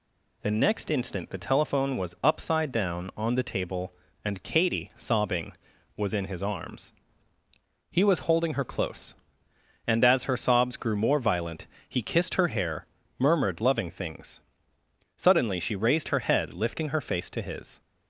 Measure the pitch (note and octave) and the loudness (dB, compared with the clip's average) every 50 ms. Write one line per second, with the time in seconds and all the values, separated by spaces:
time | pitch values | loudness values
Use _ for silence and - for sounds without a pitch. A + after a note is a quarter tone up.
0 | _ _ _ _ _ _ _ _ - G#2+ G#2+ A2 B2+ F3+ A3 - - - D#3 C3 | _ _ _ _ _ _ _ _ -2 0 2 2 2 2 0 -2 -2 -2 -2 -2
1 | A#2 - - F#2+ E2+ - - F#2 - - C3 C#3+ D3+ - - C#3 C3+ C#3 C3+ G#2+ | -2 -2 -4 -6 -6 -6 -8 -8 -2 2 2 2 2 2 0 0 0 0 -2 -2
2 | F#2 E2+ - _ - C#3+ - - - - D#3+ D#3+ D#3+ C#3+ B2 A#2 G2 F2+ E2+ F2 | -4 -4 -4 _ 0 0 0 0 -4 -2 -2 -2 -2 -2 -2 -2 0 0 -2 -4
3 | F2+ F#2+ _ - G#2+ A#2 B2 B2+ B2 - - G2 F#2 F2 F#2+ F2+ F2+ F#2 _ _ | -6 -6 _ -4 -2 0 0 0 -2 0 -2 -4 -2 -2 -2 -4 -4 -6 _ _
4 | _ _ _ _ _ G#2+ G2+ F#2 - - - D#3 F3+ F#3 - F2 - - _ - | _ _ _ _ _ -4 -4 -4 -8 0 0 2 2 2 -2 -4 -8 -10 _ -14
5 | - - A#2+ G#2+ G#2 F#2+ F#2+ E2+ E2 F2+ - _ _ _ _ _ _ _ _ - | -2 0 2 2 2 0 -2 -4 -4 -6 -14 _ _ _ _ _ _ _ _ -4
6 | G#2 G2 G#2+ G2+ F#2+ F#2 F#2+ E2+ F#2+ G#2 G2+ D#2+ - - - - - - _ _ | -2 0 0 -2 -2 -2 -4 -2 -2 -2 -2 -4 -6 -8 -10 -12 -14 -16 _ _
7 | _ _ _ _ _ _ _ _ _ _ - _ _ _ _ _ _ _ - F3 | _ _ _ _ _ _ _ _ _ _ -20 _ _ _ _ _ _ _ 2 4
8 | G3 G3+ F#3+ - - - E3 E3 E3 E3 C3+ B2+ C3 - - - F#2+ - - - | 6 6 4 2 4 2 2 2 2 0 0 -2 -4 -2 0 0 0 0 -2 -8
9 | - - - _ _ _ _ _ _ _ _ _ _ _ _ _ _ - A2+ A#2 | -8 -8 -10 _ _ _ _ _ _ _ _ _ _ _ _ _ _ 0 2 6
10 | B2 B2 B2+ C3 - - B2+ A#2 - - B2 A#2+ B2+ B2+ A#2+ - - A#2 G#2+ G2+ | 6 6 6 4 2 -2 -2 0 2 4 4 4 4 2 -2 -4 -2 -2 0 2
11 | G#2+ A#2+ C#3+ D3 A2+ A2 F#2 F2 E2+ E2+ D#2+ - - - _ - _ _ - B2+ | 2 2 2 2 2 2 2 2 0 -4 -6 -8 -12 -18 _ -20 _ _ -4 -4
12 | G#2+ - - E3 F3 - - - F3+ D3+ A2 A#2 F2+ E2 D#2 D#2 - _ _ _ | -4 0 0 0 0 2 0 0 0 0 0 -2 -2 -2 -4 -6 -8 _ _ _
13 | _ _ _ _ B2+ C#3+ E3+ D#3+ A#2+ G2 F2 - G#2+ B2+ C3+ A#2 F#2 E2 - - | _ _ _ _ 2 2 4 4 2 0 0 2 2 2 2 2 -2 -6 -6 -6
14 | F#2 D#2+ D#2 - - - - - _ _ _ _ _ _ _ _ _ _ _ _ | -6 -6 -6 -10 -12 -14 -16 -16 _ _ _ _ _ _ _ _ _ _ _ _
15 | _ _ _ - - F3+ F#3+ E3 B2 A2 F#2+ F2+ - - G#2 F#2+ G#2+ A#2 D3 D#3+ | _ _ _ 2 4 4 4 4 2 2 -2 -2 -2 -4 -2 0 2 2 2 2
16 | - - D3 C3 - - C#3+ G#2 E2 D#2 - F2 G#2 A#2+ - - D#3 - A#2+ D3+ | 0 -2 -2 -2 2 2 2 2 2 -2 -4 -4 -4 -2 -2 -4 -4 -4 -4 -6
17 | - - G2 F2 - - - A#2+ F#2+ F#2 D#2 - - - - - _ _ _ _ | -4 -2 -4 -4 -4 -4 -6 -6 -4 -4 -8 -8 -8 -12 -16 -18 _ _ _ _
18 | _ | _